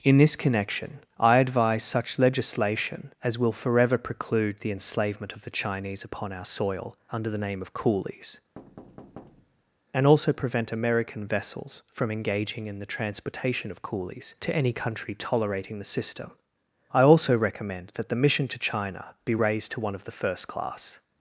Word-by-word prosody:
In 135 Hz, -1 st, +8 dB
this 150 Hz, +2 st, +8 dB
connection 140 Hz, +1 st, -1 dB, 0.2 s
I 115 Hz, +1 st, +8 dB
advise 115 Hz, -4 st, +3 dB
such 120 Hz, +2 st, +1 dB
legislation 125 Hz, -1 st, +1 dB
as 120 Hz, -2 st, -1 dB
will 120 Hz, -2 st, +2 dB
forever 120 Hz, +1 st, +3 dB
preclude 110 Hz, -3 st, -2 dB
the 110 Hz, -, -3 dB
enslavement 105 Hz, +1 st, -1 dB
of 105 Hz, -, -18 dB
the -, -, -12 dB
Chinese 100 Hz, -1 st, -3 dB
upon 105 Hz, -3 st, -8 dB
our 90 Hz, 0 st, -10 dB
soil 100 Hz, -2 st, -4 dB
under 115 Hz, -1 st, -4 dB
the 105 Hz, -1 st, -4 dB
name 100 Hz, -1 st, -5 dB
of 95 Hz, -, -11 dB
coolies, -, -, -2 dB, 1.5 s
and 130 Hz, -, +3 dB
also 150 Hz, +1 st, +7 dB
prevent 115 Hz, -4 st, -3 dB
American 115 Hz, -1 st, -1 dB
vessels -, -, -4 dB
from -, -, -3 dB
engaging 105 Hz, 0 st, -3 dB
in 100 Hz, -1 st, -9 dB
the 100 Hz, -, -7 dB
transportation 115 Hz, +4 st, -3 dB
of -, -, -13 dB
coolies 95 Hz, -5 st, -6 dB
to -, -, -1 dB
any 125 Hz, -6 st, +2 dB
country 110 Hz, -2 st, -5 dB
tolerating 105 Hz, -2 st, -2 dB
the 100 Hz, -, -10 dB
system. -, -, -1 dB, 0.6 s
I 130 Hz, -, +6 dB
also 140 Hz, -4 st, +8 dB
recommend 100 Hz, -3 st, -4 dB
that 115 Hz, -, -6 dB
the 120 Hz, -, -1 dB
mission 140 Hz, 0 st, +4 dB
to 125 Hz, -, -5 dB
China 100 Hz, -6 st, -3 dB
be 115 Hz, -, 0 dB
raised 110 Hz, -1 st, +1 dB
to 125 Hz, -, -5 dB
one 105 Hz, -2 st, -3 dB
of 95 Hz, -, -11 dB
the -, -, -12 dB
first -, -, -1 dB
class. -, -, -4 dB
110 Hz, 165 wpm, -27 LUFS, 105-125 Hz, 1.5 s, In